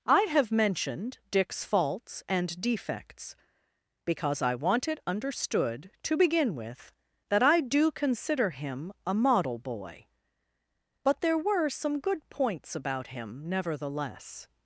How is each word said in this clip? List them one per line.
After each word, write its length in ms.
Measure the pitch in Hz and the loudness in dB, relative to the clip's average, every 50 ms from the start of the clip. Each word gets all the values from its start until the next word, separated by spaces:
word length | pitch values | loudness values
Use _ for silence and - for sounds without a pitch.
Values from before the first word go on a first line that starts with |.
| _ | _
I 160 | - 269 349 | 6 4 4
have 300 | 440 359 294 302 247 208 | 4 4 2 2 2 4
mentioned 680 | 220 220 220 208 185 - - - 120 135 202 247 - _ _ _ | 2 2 4 2 2 0 -4 -4 -4 -4 -6 -8 -10 _ _ _
Dick's 340 | - 196 185 - - - - | 2 2 2 2 -4 -12 -4
faults 600 | - - 190 156 139 147 233 _ - - - - | 2 2 2 4 2 -2 -6 _ -16 -18 -16 -4
and 320 | - 190 180 180 170 170 175 | -2 0 0 0 -2 -4 -4
defects, 760 | 185 240 240 - - - 123 101 - - - - - - - _ _ _ _ _ _ _ _ _ _ _ _ _ _ | -2 -2 -2 -2 -2 -6 -8 -8 -10 -16 -18 -16 -16 -16 -16 _ _ _ _ _ _ _ _ _ _ _ _ _ _
because 380 | - 165 - - 147 143 - | -4 -2 0 0 -2 0 0
I 140 | 139 123 127 | 0 0 0
want 320 | 120 139 175 214 254 - | 0 0 0 0 2 0
it 120 | 320 311 - _ | -2 -4 -4 _
understood, 880 | - 180 208 262 277 262 - - - 233 190 143 117 117 135 156 196 _ _ - | -4 -4 -2 -4 -6 -4 -6 -6 0 2 2 2 2 -2 -6 -12 -16 _ _ -2
to 140 | - 311 | -2 2
begin 380 | 294 370 302 320 339 294 233 160 | 4 4 4 4 2 2 0 0
with, 360 | 127 110 113 123 - - - _ _ _ _ _ _ _ _ | -2 -6 -8 -10 -12 -18 -20 _ _ _ _ _ _ _ _
that 140 | 202 208 247 | 2 4 4
I 180 | 277 330 349 | 6 4 4
do 300 | 277 240 247 285 311 320 | 2 2 2 2 2 2
consider 580 | - - 294 269 247 - - - 311 277 233 180 | 0 0 -2 -2 -2 -2 -2 -2 0 0 0 0
him 420 | 135 127 147 139 131 131 151 185 - _ _ | -2 -4 -6 -6 -4 -6 -8 -10 -12 _ _
a 80 | 180 196 | -2 0
model 460 | 214 233 269 254 202 156 131 120 117 | 2 4 4 4 4 2 0 -4 -4
boy. 480 | 123 131 120 104 92 87 76 - - _ _ _ _ _ _ _ _ _ _ _ _ _ _ _ _ _ _ _ _ | -4 -6 -6 -6 -6 -10 -12 -16 -20 _ _ _ _ _ _ _ _ _ _ _ _ _ _ _ _ _ _ _ _
But 180 | 269 277 _ | 0 2 _
there 160 | - 330 330 | 2 2 2
were 320 | 320 311 403 415 370 311 294 | 4 2 2 2 2 2 0
some 300 | - - - 294 294 285 | -2 -2 -2 -2 -2 0
good 280 | - 381 392 311 _ _ | 0 0 -2 -2 _ _
points 460 | - - 254 233 185 - - - - | -2 -2 0 0 0 -4 -8 -8 -8
about 320 | 151 131 139 135 131 127 | -6 -4 -2 -4 -4 -4
him 400 | - 123 127 117 104 110 135 151 | -6 -8 -8 -8 -8 -8 -8 -6
nevertheless. 1000 | 165 185 190 180 175 156 135 147 143 143 147 147 127 95 - - - - - - _ _ _ _ | -4 -2 -2 -2 -2 -4 -4 -4 -4 -4 -4 -4 -4 -6 -12 -16 -16 -16 -16 -18 _ _ _ _